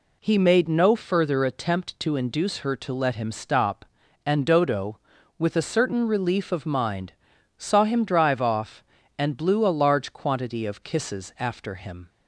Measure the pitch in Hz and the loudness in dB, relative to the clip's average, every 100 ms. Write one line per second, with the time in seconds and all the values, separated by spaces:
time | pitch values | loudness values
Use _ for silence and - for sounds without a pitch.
0 | _ _ - 208 185 180 165 160 190 233 | _ _ 0 4 6 4 4 2 4 2
1 | - 175 151 135 131 - - 175 - - | 0 0 0 0 0 -2 -2 -2 -4 -8
2 | 160 143 123 147 190 - 139 135 - 131 | -4 -2 -2 -2 -4 -4 -6 -6 -6 -2
3 | 131 110 113 110 - 135 107 98 - _ | -2 -2 -8 -8 0 2 2 -2 -14 _
4 | _ _ - 147 131 165 165 104 101 110 | _ _ -2 0 4 2 2 -2 -4 -10
5 | _ _ _ _ 165 165 - 220 254 240 | _ _ _ _ -2 0 -2 0 0 0
6 | 233 208 180 190 - 170 156 143 113 95 | 0 0 0 0 -2 -4 -2 -2 -2 -4
7 | 92 _ _ _ _ _ - 208 214 233 | -8 _ _ _ _ _ 0 2 4 0
8 | 214 175 156 127 120 107 107 - _ _ | 2 2 2 2 0 0 -4 -14 _ _
9 | _ - 143 127 165 208 214 156 143 143 | _ -4 -4 -2 0 2 2 4 2 2
10 | - - 147 131 127 117 107 101 - 160 | -2 -6 -4 -2 -4 -4 -4 -6 -4 -4
11 | - 98 92 - 123 - - 92 92 90 | -4 -10 -10 -6 -6 -6 -10 -10 -10 -12
12 | 87 _ | -16 _